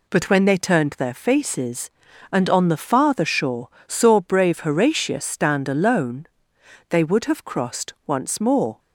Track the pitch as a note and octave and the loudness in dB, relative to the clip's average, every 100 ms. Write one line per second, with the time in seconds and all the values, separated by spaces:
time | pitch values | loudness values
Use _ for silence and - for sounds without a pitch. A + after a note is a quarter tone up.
0 | _ F3+ - G3 G3 F#3+ - E3+ D3+ - | _ -2 2 4 4 2 2 2 2 -2
1 | B2+ A#2+ - C#4+ - - B2 B2 - _ | -6 -4 0 0 0 -6 -6 -8 -14 _
2 | _ - - F#3+ F#3 F#3 F3+ D#3 - A#3+ | _ -20 -4 -2 2 2 2 0 0 2
3 | D4 C4 D#3+ - C#3+ A#2+ B2 _ _ - | 2 0 -2 -2 -4 -6 -10 _ _ 2
4 | A#3 G#3+ F3+ F#3+ F3+ E3 D#3+ D3 C4+ D#4+ | 4 4 2 2 2 0 -2 0 0 0
5 | - C3+ - - D#3 C#3+ C3+ C#3 G#3 B3 | -6 -6 -8 -2 0 0 -2 0 2 0
6 | B2 B2+ E3 _ _ _ - - _ E3+ | -2 -8 -14 _ _ _ -20 -20 _ 0
7 | D#3 G#3+ - - - D#3+ B2 - - _ | 2 0 0 -4 -4 -6 -6 -8 -12 _
8 | - C#3 - - A3 C4+ B2+ A2 _ | -4 -4 -4 -4 0 0 -2 -6 _